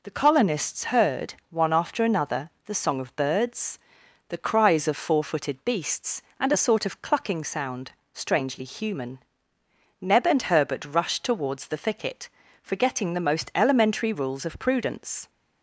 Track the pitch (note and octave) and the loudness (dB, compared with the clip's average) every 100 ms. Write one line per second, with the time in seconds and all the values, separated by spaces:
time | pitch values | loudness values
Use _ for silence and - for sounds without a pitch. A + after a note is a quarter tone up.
0 | - - D4 D#4 G3+ D3+ - - - B3 | -12 2 4 6 4 0 -4 -6 0 2
1 | F3 B2+ - - _ E3 D#3+ D#3+ E3+ - | 2 0 -6 -12 _ -2 2 2 0 0
2 | A3+ G3 D3 B2+ E3 _ - G#3 E3 C3+ | 2 2 0 -4 -6 _ -8 -4 -2 -2
3 | B2+ - C#3+ F3+ A#3+ - - - _ _ | -6 -2 0 0 -2 -4 -8 -10 _ _
4 | _ _ _ E3+ - A3+ G#3+ D#3+ D#3 C#3+ | _ _ _ -8 0 4 6 4 2 -2
5 | - D#3 D3+ D3+ - C3+ - A#3 C#3+ - | 2 2 2 -4 -4 -4 -2 -2 -2 -6
6 | - - _ _ C4+ F#3 - A3 G3 - | -6 -8 _ _ 0 2 4 2 2 -6
7 | - C#4+ - E3+ D3+ D#3 C3+ B2+ C3 - | 0 0 0 -6 -4 -6 -6 -8 -12 -16
8 | _ - - E3 C3 - C3 - G#3+ C#3+ | _ -14 -2 0 0 -8 -12 -6 -6 -6
9 | A#2+ C3 _ _ _ _ _ _ _ _ | -8 -12 _ _ _ _ _ _ _ _
10 | F#3 B3 F4 C#4 - E3+ C#3 C3 D3 C#3+ | 2 4 4 2 4 4 4 -2 -2 -2
11 | C#3 - - G#3+ C#3 C3+ - D#3 - G#3 | -2 -6 -2 -2 -2 -4 -8 -4 -4 -4
12 | C3+ - - _ _ _ - F#3+ B3+ - | -8 -8 -18 _ _ _ -8 0 0 0
13 | F3+ F3 D#3+ D#3+ - - A#3+ C4 G#3+ - | -2 0 0 -2 -2 2 4 4 4 2
14 | A3 F3+ C3+ C3+ E3 - - C4 C#3 A#2+ | -4 -2 -4 -4 -8 -4 -2 0 -2 -6
15 | - - - _ _ _ | -10 -12 -12 _ _ _